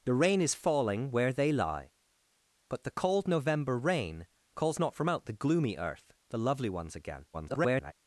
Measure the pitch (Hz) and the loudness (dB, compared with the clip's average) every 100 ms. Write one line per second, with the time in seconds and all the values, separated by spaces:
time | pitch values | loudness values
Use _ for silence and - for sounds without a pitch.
0 | - 127 175 196 156 - 175 147 113 101 | 2 4 4 4 2 0 0 2 2 0
1 | 135 120 123 131 147 139 85 76 67 _ | 0 2 2 2 2 2 0 -2 -8 _
2 | _ _ _ _ _ _ _ - 139 - | _ _ _ _ _ _ _ -8 -8 -2
3 | 185 196 190 165 139 151 131 123 147 175 | 2 2 2 0 2 0 0 0 0 0
4 | 90 80 85 _ _ - 160 151 156 - | -2 -8 -14 _ _ -2 -2 0 -2 0
5 | 160 160 - 107 139 165 131 76 85 65 | -2 -2 -6 -2 2 2 2 0 -4 -6
6 | _ _ _ 117 117 135 117 90 82 80 | _ _ _ -2 0 0 -2 -4 -8 -10
7 | 80 71 69 82 78 - 139 131 - - | -12 -12 -10 -10 -6 0 2 0 -2 -18